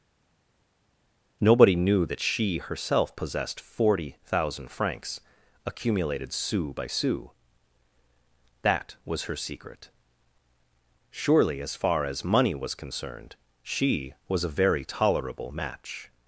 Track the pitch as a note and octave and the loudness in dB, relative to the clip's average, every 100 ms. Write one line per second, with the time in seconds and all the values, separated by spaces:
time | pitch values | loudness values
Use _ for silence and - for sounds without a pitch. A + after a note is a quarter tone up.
0 | _ _ _ _ _ _ _ _ _ _ | _ _ _ _ _ _ _ _ _ _
1 | _ _ _ _ G#2 A#2+ A2 F2 F#2 G2+ | _ _ _ _ 6 10 8 8 4 4
2 | E2+ - - - G#2+ D#2+ - - - C3+ | 2 -2 -4 -2 0 -2 -6 -10 0 0
3 | D#2+ - D#2 D2 C2 - - - A2 F#2+ | 0 -4 -6 -4 -6 -10 -16 0 2 2
4 | D2 - - F2+ D#2 D2 C2 - G2+ A#1 | -4 -12 -4 -2 -2 -4 -12 -4 -4 -4
5 | - - _ _ _ _ - - A#2+ G2+ | -10 -14 _ _ _ _ -10 -4 -2 0
6 | D#2 C#2 C2+ - - G#2 D2 C2 B1+ - | 0 -2 -6 -8 -4 -2 -2 -6 -6 -2
7 | C#3 D#2 - _ _ _ _ _ _ _ | -2 -2 -6 _ _ _ _ _ _ _
8 | _ _ _ _ _ _ G#2 F2+ - - | _ _ _ _ _ _ 0 0 -4 -16
9 | - E2 - D#2 - C#2 - - - _ | -6 -6 -6 -8 -8 -10 -14 -16 -20 _
10 | _ _ _ _ _ _ _ _ _ _ | _ _ _ _ _ _ _ _ _ _
11 | _ - - D#3 G2 C#2 C#2 - F#2+ E2 | _ -4 4 6 4 0 -8 -2 0 2
12 | C#2+ C2+ F2+ A2 B2 C#2+ B1+ - C#2 - | 0 -4 2 4 2 -2 -8 -8 -10 -8
13 | C2+ A1+ A1+ - _ _ - - C#3 F2 | -10 -12 -16 -20 _ _ -10 -2 0 0
14 | C2+ - _ F#2+ E2+ D2+ F#2+ D#2 C2+ - | -4 -14 _ -2 0 2 2 2 -4 0
15 | G#2+ E2 C2 B1+ B1 D#2 D2 - - - | 2 2 -2 -8 -8 -6 -8 -8 -14 -16
16 | - _ | -16 _